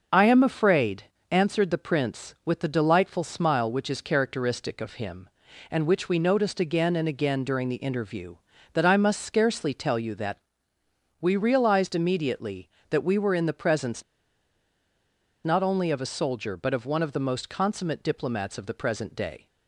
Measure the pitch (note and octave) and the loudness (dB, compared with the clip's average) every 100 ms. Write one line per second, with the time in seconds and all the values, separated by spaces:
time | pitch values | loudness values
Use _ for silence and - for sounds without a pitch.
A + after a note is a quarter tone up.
0 | _ F3+ G#3+ B3+ C4+ - G#3 D#3+ A2+ F#2+ | _ 4 8 6 4 4 4 4 2 -4
1 | - _ _ F3 G3 - F#3+ E3+ - E3 | -14 _ _ 2 2 2 0 0 0 0
2 | A#2 - - - - E3+ E3 D#3 D#3 E3+ | 0 -4 -18 -8 -4 -2 0 0 4 4
3 | F#3+ - D#3+ - E3 C3+ A#2 B2+ - C3+ | 2 -4 -6 -2 0 2 0 -2 -4 -8
4 | - D3 C3 C3 B2 A#2+ - - A2 - | -2 0 0 -2 -2 -2 -8 -8 -12 -8
5 | G#2 F2+ F#2+ _ _ - - D#3+ D3+ G3 | -10 -10 -18 _ _ -20 -6 -2 0 0
6 | - E3+ F3 G3+ G3+ - E3 E3 E3+ E3+ | 0 0 2 2 0 -2 -2 0 2 0
7 | D#3+ C3 D3 C3+ C3 C3 B2+ B2 C3+ B2+ | -2 0 0 0 0 -2 -2 -4 -4 -4
8 | G#2 G#2 F2 E2+ _ _ - - E3+ G3+ | -6 -8 -10 -16 _ _ -6 2 4 4
9 | G#3 G#3 - A3 A3+ - D#3 B2+ D3+ A#2 | 2 0 -2 0 2 0 -6 -4 -2 -2
10 | A2+ G2+ G2+ - _ _ _ _ _ _ | -2 -6 -6 -8 _ _ _ _ _ _
11 | _ _ F3 G3 A3+ C4 A#3 G3 F#3 F3 | _ _ 0 2 2 4 4 2 2 0
12 | E3+ F#3 C#3+ - A2 F#2 - _ _ D3+ | 0 0 -2 -2 -6 -10 -14 _ _ 0
13 | D3+ G3+ G3+ F3+ E3 D3 F3 D#3 B2+ A2+ | 2 0 2 0 0 0 0 0 -2 -8
14 | - _ _ _ _ _ _ _ _ _ | -14 _ _ _ _ _ _ _ _ _
15 | _ _ _ _ D#3+ F3 F#3+ F#3+ F3 C#3 | _ _ _ _ -2 0 2 0 0 -2
16 | C3 - D3 B2 A2 F#2 C3+ B2+ B2 D#3 | -4 -4 -4 -2 -6 -4 -2 -2 -2 -2
17 | D#3+ C#3 C3+ B2+ - - G3 - E3+ C#3+ | -2 -2 -2 -4 -6 -2 -2 -2 -6 -4
18 | D#3+ D3 C3+ A2+ G2 - G2+ - B2+ A2 | -4 -4 -4 -4 -6 -8 -10 -4 -4 -4
19 | A2 - F2+ C2 _ _ | -6 -6 -8 -8 _ _